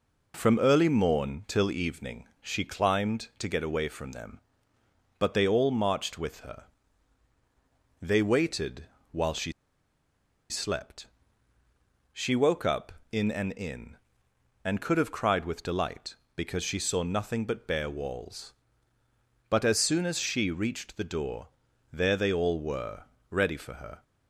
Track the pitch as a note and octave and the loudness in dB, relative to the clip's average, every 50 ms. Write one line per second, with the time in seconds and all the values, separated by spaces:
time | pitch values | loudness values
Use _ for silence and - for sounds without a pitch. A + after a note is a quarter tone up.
0 | _ _ _ _ _ _ - - - A2+ A2+ A2 - C3 C#3 D#3 E3+ E3 D3 A2 | _ _ _ _ _ _ -16 2 4 4 4 6 6 6 6 6 6 4 6 4
1 | F#2+ E2+ D#2 D2 C#2 C#2 C#2 D#2 G2 - - G#2+ G2+ G2+ - E2+ F2+ E2 - - | 6 4 4 2 0 -2 -6 -8 -10 -2 0 2 2 2 0 -2 -2 -4 -4 -6
2 | - B1+ A#1+ A#1 B1+ _ _ _ - - - - F2+ - - - G2+ G2 F#2+ G2 | -10 -10 -10 -12 -16 _ _ _ -10 -6 -4 -4 -4 -6 0 2 2 4 4 2
3 | G2+ G#2+ A2 A2 - - _ _ - F#2 F2 E2 D#2 D#2 D#2 D#2 D2+ D2+ - - | 0 0 -2 -4 -6 -12 _ _ -6 -2 -2 -2 -2 0 0 0 -2 -2 -6 -8
4 | C#2+ C2+ B1+ A#1+ A1+ G#1 - - _ _ _ _ _ _ _ _ _ _ _ _ | -12 -10 -10 -12 -12 -14 -16 -20 _ _ _ _ _ _ _ _ _ _ _ _
5 | _ _ _ _ G2+ F#2+ - G#2 G2 F#2+ G#2 A#2+ C3 C#3 B2+ A2+ G#2 G2 F#2+ - | _ _ _ _ 0 2 4 4 4 4 4 4 4 4 2 2 2 2 2 0
6 | - - - - E2 D2 - - - C2+ - - - _ _ _ _ _ _ _ | -2 -8 -6 -4 -6 -6 -6 -10 -14 -14 -14 -16 -18 _ _ _ _ _ _ _
7 | _ _ _ _ _ _ _ _ _ _ _ _ _ _ _ _ _ _ _ _ | _ _ _ _ _ _ _ _ _ _ _ _ _ _ _ _ _ _ _ _
8 | - E2+ G#2 G#2+ G#2+ G2+ A#2+ C#3 E3 D#3+ - - D#2 C2 B1 A#1+ D#2 - _ _ | 0 4 4 4 6 6 4 4 4 0 -2 -4 -4 -4 -6 -10 -18 -20 _ _
9 | _ _ - E2 E2 D#2+ D#2 - - E2+ D2+ _ _ _ _ _ _ _ _ _ | _ _ -2 0 0 0 0 -2 -6 -8 -8 _ _ _ _ _ _ _ _ _
10 | _ _ _ _ _ _ _ _ _ _ - - - G#2+ F#2+ B1+ - _ - - | _ _ _ _ _ _ _ _ _ _ -8 -6 -4 -2 -4 -4 -4 _ -20 -20
11 | - _ _ _ _ _ _ _ _ _ _ _ _ _ _ _ _ _ _ _ | -20 _ _ _ _ _ _ _ _ _ _ _ _ _ _ _ _ _ _ _
12 | _ _ _ - - - B2+ A#2+ C3+ D3+ F3 - - F2+ C#2+ B1 - - - - | _ _ _ -6 -2 0 2 4 4 4 4 2 0 0 0 0 -4 -12 -20 -20
13 | - _ - A2 G#2 G#2+ C#2+ F#2+ G2+ F#2+ - - G2 E2 C2 B1 A1+ - - _ | -16 _ -2 0 0 0 0 -2 -4 -4 -4 -6 -8 -8 -8 -10 -14 -16 -20 _
14 | _ _ _ _ _ _ _ _ _ _ _ _ _ F#2 G2+ - - - E3 D#3+ | _ _ _ _ _ _ _ _ _ _ _ _ _ -2 -2 -2 0 0 0 0
15 | C#3+ - - - - G#2+ G2 F#2 D#2+ E2+ E2 - _ F2+ F2 F#2 F2 B1+ G1+ - | 0 -2 -4 0 2 2 2 2 0 -4 -6 -6 _ -4 -2 -2 -2 -2 -4 -10
16 | _ - - _ _ _ _ - E2+ - - F2+ - - - F#2+ - - - F2+ | _ -16 -16 _ _ _ _ -8 -6 -4 -4 -4 -4 -4 -4 -4 -4 -2 0 0
17 | E2+ F2 F#2 G#2 G2+ - A#2 A2+ A2 G#2+ - - - - E2 D#2 D2+ D2 C#2+ C#2+ | 0 0 -2 -2 -2 -2 -4 -4 -2 -4 -6 -6 -2 -2 -2 -2 -2 -4 -4 -6
18 | C#2 C2+ B1 A#1+ A#1+ - - - - - _ _ _ _ _ _ _ _ _ _ | -6 -6 -6 -8 -10 -12 -14 -16 -16 -16 _ _ _ _ _ _ _ _ _ _
19 | _ _ _ _ _ _ _ _ _ _ A2 A2 B2 A#2 A2 - - - D#3 E3+ | _ _ _ _ _ _ _ _ _ _ 0 4 4 4 4 4 2 2 2 0
20 | F3+ F3 E3 - - - - B2+ G#2+ F#2 E2 E2+ G#2 A#2+ - - - - - - | 0 -2 -2 -2 -4 -2 0 0 0 0 0 0 -2 -2 -2 -6 -12 -12 -8 -8
21 | G2+ E2 F2 D#2+ C#2+ C2 A#1+ A1+ - - _ _ _ _ _ _ _ _ - D#2 | -6 -4 -2 -4 -2 -2 -6 -8 -10 -16 _ _ _ _ _ _ _ _ 0 2
22 | F2 F#2+ G2+ F#2 G2+ G2 F#2+ E2+ E2+ F2 E2+ D#2+ D2+ D#2 C#2+ C2 A#1 G#1+ G1+ - | 4 4 4 4 2 2 2 2 2 2 2 0 -2 -4 -4 -4 -4 -8 -10 -12
23 | - _ _ _ _ _ F2 F#2 G2 F2 D#2 C#2+ - - B1+ - C2 A1+ - - | -16 _ _ _ _ _ 0 2 2 2 0 -6 -10 -14 -14 -12 -12 -14 -14 -16
24 | _ _ _ _ _ | _ _ _ _ _